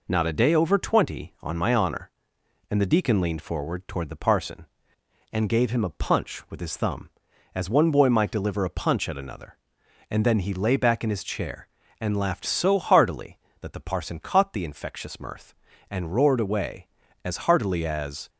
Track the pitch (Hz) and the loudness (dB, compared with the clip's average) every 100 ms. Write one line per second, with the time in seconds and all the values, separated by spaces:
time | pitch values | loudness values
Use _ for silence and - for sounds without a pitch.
0 | - 92 82 78 127 165 160 190 - 226 | 0 0 0 2 2 4 2 0 2 2
1 | 180 73 76 _ - 85 95 120 92 65 | 2 -4 -10 _ -6 -2 2 2 2 -2
2 | - _ _ _ _ _ _ 104 95 180 | -10 _ _ _ _ _ _ 0 2 2
3 | - 104 87 82 - 80 73 90 - 90 | 4 2 2 -4 -4 -6 -4 -8 -6 -6
4 | 78 73 - 104 - - - _ _ _ | -6 -2 2 2 0 -14 -18 _ _ _
5 | _ _ _ 110 107 113 120 120 98 - | _ _ _ -2 2 2 2 0 -2 -2
6 | - 147 - - - 80 85 - 104 71 | 0 0 -2 -14 -12 -8 -8 -2 -4 -4
7 | - _ _ _ _ 92 92 127 165 143 | -12 _ _ _ _ -8 0 2 4 4
8 | 135 117 104 107 101 98 92 - 165 120 | 4 4 2 0 -2 0 -2 -2 -2 -2
9 | - 69 67 53 - - _ _ _ _ | -2 -6 -10 -12 -16 -20 _ _ _ _
10 | _ 110 110 110 92 92 107 131 120 117 | _ 2 4 2 0 -2 0 2 2 0
11 | 110 101 - - 82 - - _ _ _ | -2 -4 -6 -6 -6 -8 -16 _ _ _
12 | 107 104 98 90 - - 185 202 - 180 | -2 0 -2 -4 -6 -2 0 0 6 6
13 | 104 69 50 - _ _ 80 82 - 92 | 6 -2 -10 -18 _ _ -10 -10 -4 -4
14 | - 82 - 95 98 107 82 - 76 - | -4 -10 0 2 2 -4 -6 -6 -10 -10
15 | 85 - 53 - - _ _ - _ 98 | -12 -10 -12 -12 -18 _ _ -20 _ -6
16 | 85 98 147 127 98 104 71 50 - _ | -2 2 4 2 0 0 -2 -8 -18 _
17 | _ _ 90 - - 170 104 87 80 76 | _ _ -8 -4 2 2 4 0 0 -2
18 | 73 71 - | -4 -8 -16